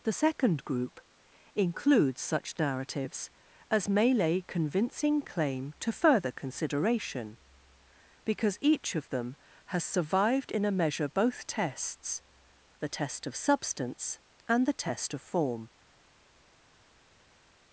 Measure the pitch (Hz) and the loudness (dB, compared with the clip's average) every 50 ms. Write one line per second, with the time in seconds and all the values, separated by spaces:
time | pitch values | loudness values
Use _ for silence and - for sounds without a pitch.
0 | _ 226 208 - 294 320 320 - - 220 165 139 - - 135 123 123 123 _ - | _ -2 0 2 2 2 2 2 2 2 2 2 0 -2 -2 -2 -2 -4 _ -16
1 | - _ _ _ _ _ - - - - _ - 196 175 170 - - 285 294 233 | -20 _ _ _ _ _ -20 -20 -20 -6 _ 0 0 0 0 2 4 6 6 6
2 | 156 131 131 - - - 165 151 - - - - 160 143 131 131 131 - - 143 | 6 4 2 -2 -4 -2 -2 -2 -4 -6 -4 -2 0 0 0 -2 -4 -4 -4 -6
3 | 135 - - - - - _ _ _ _ - - - _ 220 208 - - 196 202 | -6 -6 -8 -12 -14 -14 _ _ _ _ -20 -20 -4 _ -2 0 2 2 2 4
4 | 220 254 262 226 175 160 170 185 180 - - 170 160 147 151 190 233 240 - - | 4 4 4 4 2 2 2 0 -2 -4 -2 0 0 2 2 0 0 0 -2 -2
5 | - 294 302 294 277 - - 175 156 139 131 131 131 143 - _ - 233 - - | 0 2 2 0 -2 -2 -2 -2 0 0 0 -4 -6 -8 -10 _ -6 -6 -2 4
6 | - 320 269 202 170 127 - - - 131 - - 170 143 143 143 160 220 240 220 | 6 6 6 6 2 -2 -6 -4 -8 -8 -4 -4 -4 -2 0 0 2 2 0 0
7 | - - - 131 113 107 110 - - - - - - _ - _ _ _ - - | -4 -6 -6 -6 -8 -8 -12 -16 -20 -20 -20 -20 -20 _ -20 _ _ _ -20 -20
8 | - - - _ _ - 214 - - 208 185 - - 285 311 - - - - 165 | -20 -20 -20 _ _ -2 -2 0 0 -2 -2 2 2 2 2 2 0 -4 -4 -4
9 | - - 143 127 120 123 135 _ - - - - - - - 175 - - - 185 | -4 -2 -4 -2 -2 -4 -8 _ -18 -20 -20 -20 -10 -4 -4 -4 -4 0 -2 -2
10 | 160 151 190 190 202 220 262 269 - - - 214 202 208 196 185 170 151 - - | 0 2 2 2 2 2 2 0 -2 -2 -2 0 0 0 2 2 0 0 0 -2
11 | 156 139 _ 190 214 247 - - - - - - 190 143 127 - - - - - | -4 -2 _ 2 2 2 0 -2 -12 -8 -2 -2 -2 -2 -2 -6 -10 -10 -10 -10
12 | - - - - _ _ _ _ _ _ _ _ _ _ _ _ 156 143 - - | -10 -8 -8 -8 _ _ _ _ _ _ _ _ _ _ _ _ -6 -6 -4 -4
13 | 147 131 - - - 135 120 - - - 285 - - - - - 131 120 - - | -4 -4 -4 -8 -10 -10 -10 -4 2 2 2 2 2 -8 -4 -4 -4 -4 -4 -8
14 | - - - - _ _ _ _ _ - 233 240 254 269 277 - - - 120 - | -10 -10 -10 -12 _ _ _ _ _ 0 2 4 4 2 0 -2 -4 -4 -4 -4
15 | - - - 139 - - - 180 156 131 120 113 113 113 _ _ _ _ _ _ | -4 -6 -6 -8 -8 -2 0 0 2 2 0 -4 -8 -12 _ _ _ _ _ _
16 | _ _ _ _ _ _ _ _ _ _ _ _ _ _ _ _ _ _ _ _ | _ _ _ _ _ _ _ _ _ _ _ _ _ _ _ _ _ _ _ _
17 | _ _ _ _ _ _ _ _ _ _ _ _ _ _ | _ _ _ _ _ _ _ _ _ _ _ _ _ _